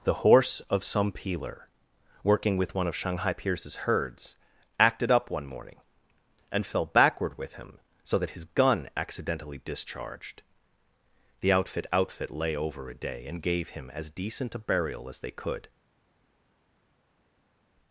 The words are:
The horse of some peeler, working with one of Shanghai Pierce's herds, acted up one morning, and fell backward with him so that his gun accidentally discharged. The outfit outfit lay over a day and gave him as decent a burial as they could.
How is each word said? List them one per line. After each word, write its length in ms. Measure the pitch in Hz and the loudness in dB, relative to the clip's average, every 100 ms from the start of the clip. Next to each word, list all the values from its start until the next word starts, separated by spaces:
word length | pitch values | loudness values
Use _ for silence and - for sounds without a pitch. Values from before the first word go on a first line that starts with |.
The 200 | - 85 | 0 2
horse 380 | 107 123 - - | 8 8 8 -4
of 220 | - 101 | -2 -2
some 280 | - 110 101 | 0 0 0
peeler, 580 | - 95 87 62 - - _ _ _ _ - | -2 -6 -4 -6 -10 -20 _ _ _ _ -2
working 320 | 95 104 107 | 4 4 4
with 180 | 95 90 | 2 2
one 140 | 95 90 | 2 0
of 80 | |
Shanghai 380 | - 92 90 95 | 0 -4 -2 -2
Pierce's 500 | - 98 90 - - | -2 -2 -2 -4 -6
herds, 540 | - 107 65 - - - _ _ _ - | 0 0 0 -8 -14 -14 _ _ _ 4
acted 320 | 113 - 120 | 4 4 4
up 180 | 123 - | 4 2
one 160 | 82 | -6
morning, 360 | 69 64 53 - _ _ _ _ _ _ _ | -6 -12 -12 -18 _ _ _ _ _ _ _
and 120 | 101 | -4
fell 200 | 104 95 | -2 -2
backward 520 | 82 120 143 - 85 67 | 2 6 6 4 -6 -4
with 180 | 67 | -10
him 240 | - 50 - _ _ | -10 -16 -18 _ _
so 120 | - 98 | -2 0
that 140 | 85 | 0
his 140 | 90 | -6
gun 440 | 82 - 131 104 71 | -4 2 4 4 -2
accidentally 640 | - 82 - 80 82 76 71 | -6 -6 -4 -4 -4 -6 -10
discharged. 840 | - 71 - 67 57 53 - - _ _ _ _ _ _ _ _ _ _ | -6 -6 -6 -10 -10 -10 -14 -18 _ _ _ _ _ _ _ _ _ _
The 100 | 95 | 2
outfit 340 | 92 95 - - | 2 2 -6 0
outfit 400 | 90 95 - - | 0 0 -4 -8
lay 240 | 71 82 | -4 -2
over 340 | 76 78 71 65 | 0 -4 -6 -12
a 60 | |
day 300 | - 67 62 64 | -8 -8 -6 -8
and 160 | 85 | -4
gave 280 | 87 87 82 | -2 -2 -2
him 200 | - 64 | -10 -10
as 160 | 73 78 | -8 -8
decent 460 | 80 101 - 123 | -6 -4 -4 -4
a 40 | 117 | -6
burial 500 | 107 92 80 60 64 | -2 0 0 -6 -8
as 100 | 65 | -8
they 120 | 65 | -8
could. 360 | - - 57 - _ _ _ _ _ _ _ _ _ _ _ _ _ _ _ _ _ _ _ _ _ _ | -6 -6 -6 -10 _ _ _ _ _ _ _ _ _ _ _ _ _ _ _ _ _ _ _ _ _ _